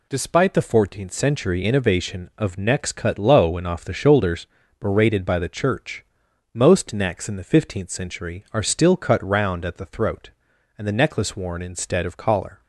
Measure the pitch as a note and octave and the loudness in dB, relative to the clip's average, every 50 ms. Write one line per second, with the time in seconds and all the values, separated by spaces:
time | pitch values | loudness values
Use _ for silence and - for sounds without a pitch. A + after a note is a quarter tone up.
0 | _ _ - C3 - - - E3 F#3 F#3+ - E3+ - - - A2+ G#2 F#2 - G#2 | _ _ -6 -6 -6 0 2 2 2 4 2 0 -2 2 2 2 2 2 -4 -12
1 | G2 F2+ - - - C#3+ D3 - - G2 F2 F2+ F2+ G#2 B2+ C#3+ B2 A#2+ F#2 F#2 | -12 -10 -6 -2 0 0 0 0 -2 -2 -2 0 0 0 0 2 2 2 2 2
2 | - - - F#2 F2+ - _ - A2 G2 F2+ G2 G2 A2 C3+ C#3+ - - - - | -2 -4 -10 -12 -14 -14 _ -6 -6 -4 -4 -4 0 0 0 0 -2 -8 -10 -2
3 | - A2 - - G2+ A#2 D3 C3 F2 E2 F2 F2 F2 F2 E2+ - - - F#2 - | -2 -2 -2 0 2 6 6 6 6 4 0 -4 -4 -6 -6 -6 -8 -10 -10 0
4 | - C#3+ D3 C3 G2 F2 E2+ - - _ _ _ _ _ _ _ - G2+ G2 G#2 | 4 6 6 6 4 0 -2 -4 -8 _ _ _ _ _ _ _ -4 0 2 2
5 | A2 A2+ G#2 G2 F#2 G2+ F2+ F2 E2+ E2 - - - C3+ G#2 - _ - - - | 2 2 2 0 0 0 -2 -2 -2 -6 -6 -2 -2 -2 -2 -2 _ -16 -16 -16
6 | _ _ _ _ _ _ _ _ _ _ _ A2+ B2 D#3 F#3+ - - - - G2+ | _ _ _ _ _ _ _ _ _ _ _ 4 6 6 6 6 4 -6 -4 -2
7 | G2 F2+ E2+ - - - G#2 F#2+ F2+ _ - D#3+ - - - G2+ F2+ - - - | -2 -2 -4 -6 -10 -10 -8 -10 -2 _ 2 2 2 2 -8 -10 -8 -8 -8 -10
8 | F#2+ F2+ - - F2+ E2+ E2+ F2+ _ _ - A2 F#2 - - - D#3 F3 F#3 - | -8 -10 -8 -10 -10 -10 -10 -12 _ _ -6 -4 -2 -2 0 2 4 4 4 2
9 | - - A#2+ - - F#2+ G2 G#2 G#2 F#2+ F2+ F2 F2 F2+ - - G2 _ - - | 2 0 0 0 2 0 0 0 2 0 -2 -4 -6 -8 -8 -10 -14 _ -4 -2
10 | A2+ F2+ - - - - _ _ _ _ _ _ _ _ _ - G#2 G#2 G#2 A2 | -2 -2 -2 -6 -14 -20 _ _ _ _ _ _ _ _ _ -8 -6 -4 2 2
11 | D3 D#3 - - G2+ - - G2 F#2 F2+ E2+ F2 F2+ F2+ F2+ - - _ - F2+ | 0 0 0 -4 -4 -4 -6 -8 -8 -8 -6 -8 -8 -10 -10 -12 -6 _ -2 -2
12 | F2 F2+ - - - A2+ A2 F#2+ - - - _ _ | -2 -4 -8 -4 0 0 0 0 -2 -8 -18 _ _